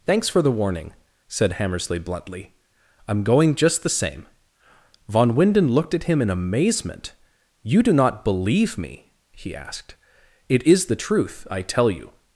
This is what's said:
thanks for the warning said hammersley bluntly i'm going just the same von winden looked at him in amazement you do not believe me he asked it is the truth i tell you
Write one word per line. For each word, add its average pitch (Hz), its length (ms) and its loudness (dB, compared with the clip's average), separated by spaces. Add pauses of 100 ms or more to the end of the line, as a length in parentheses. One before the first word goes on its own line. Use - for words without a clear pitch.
thanks 214 260 0
for 185 120 2
the 143 100 2
warning 95 420 -4 (340)
said 95 260 0
hammersley 90 460 -4
bluntly 90 560 -10 (520)
i'm 104 160 -2
going 143 300 4
just 160 300 0
the 165 60 -2
same - 360 -4 (840)
von 113 280 2
winden 190 340 4
looked 127 240 0
at 165 120 -4
him 156 180 0
in 107 80 0
amazement 90 840 -4 (480)
you 165 220 2
do 240 100 4
not 131 320 2
believe 107 540 0
me 69 320 -14 (200)
he - 240 -12
asked - 400 -16 (540)
it 127 160 2
is 180 220 6
the 110 80 0
truth - 560 -2
i 95 100 -6
tell 120 300 0
you 76 220 -10 (220)